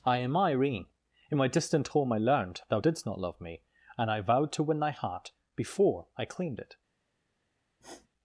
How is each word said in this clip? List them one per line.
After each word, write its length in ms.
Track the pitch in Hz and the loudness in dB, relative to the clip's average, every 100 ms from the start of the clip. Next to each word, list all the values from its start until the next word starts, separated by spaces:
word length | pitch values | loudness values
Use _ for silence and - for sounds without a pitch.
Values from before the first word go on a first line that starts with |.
I 140 | 127 123 | 2 2
am 180 | 123 | 2
Irene. 520 | 160 190 131 139 107 90 _ _ _ _ | 2 2 2 0 -2 -8 _ _ _ _
In 80 | 143 | 2
my 100 | 131 | 2
distant 420 | 165 - 156 127 | 2 0 0 2
home 220 | 151 135 | 0 2
I 60 | 110 | 2
learned 440 | 113 139 92 87 - | 2 2 0 -8 -2
thou 100 | 107 | 2
didst 280 | 151 160 | 2 0
not 140 | 117 95 | -8 -6
love 220 | 87 - | -6 -6
me, 220 | 85 82 _ _ - - | -12 -14 _ _ -16 -4
and 160 | 110 | -2
I 80 | 110 | -2
vowed 320 | 95 123 151 | 2 2 2
to 100 | - | -2
win 160 | 151 156 | -2 0
thy 140 | 151 | -2
heart 400 | 135 107 90 - _ _ - | -2 -6 -6 -12 _ _ -8
before 500 | 113 - 196 87 - - | -6 2 2 2 -8 -8
I 80 | |
claimed 360 | 113 - 175 113 | -8 -6 -6 -6
it. 180 | - - _ _ _ _ _ _ _ _ _ _ - - _ _ | -12 -20 _ _ _ _ _ _ _ _ _ _ -20 -20 _ _